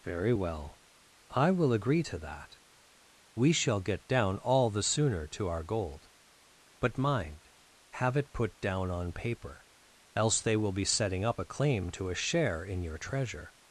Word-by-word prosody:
"Very 90 +7 0
well, 80 -8 -3 0.5
I 150 +8 +4
will 155 -10 +4
agree 130 +10 +3
to 90 - -7
that; 75 -2 -13 0.8
we 135 +8 +5
shall 105 -10 +3
get 95 0 -4
down 120 -8 +2
all 125 0 +4
the 105 -1 -1
sooner 130 - +2
to 80 - -5
our 85 -1 -4
gold. 90 -6 -5 0.7
But 125 -1 -1
mind, 125 - -1 0.4
have 125 +2 0
it 145 -1 0
put 115 -3 -3
down 95 -2 -2
on 90 0 -5
paper, 115 +4 -8 0.5
else 105 +1 +4
they 110 -1 +2
will 110 -1 +1
be 95 0 -2
setting 95 -3 +2
up 115 0 0
a - - -5
claim 125 -11 0
to 95 0 -5
a - - -3
share 120 - +1
in 90 -1 -6
your 80 -2 -8
treasure." 135 +1 -5
105 Hz, 170 wpm, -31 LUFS, 90-125 Hz, 0.8 s, we